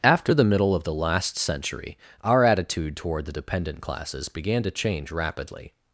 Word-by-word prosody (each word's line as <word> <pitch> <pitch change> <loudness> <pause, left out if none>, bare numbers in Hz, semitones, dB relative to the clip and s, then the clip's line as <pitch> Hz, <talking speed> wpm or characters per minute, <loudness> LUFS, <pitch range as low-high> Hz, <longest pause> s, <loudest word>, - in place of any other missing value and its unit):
After 165 +1 +6
the 145 -4 +6
middle 100 -3 +4
of 85 -3 -1
the 80 - -3
last 80 +2 0
century - - -3 0.2
our 120 +3 +6
attitude 85 -8 +1
toward 80 -4 -5
the - - -10
dependent 85 -6 -5
classes - - -7
began 110 +8 -2
to 95 - -3
change 85 -9 -3
rapidly. 80 -1 -6
90 Hz, 170 wpm, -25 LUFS, 80-110 Hz, 0.2 s, After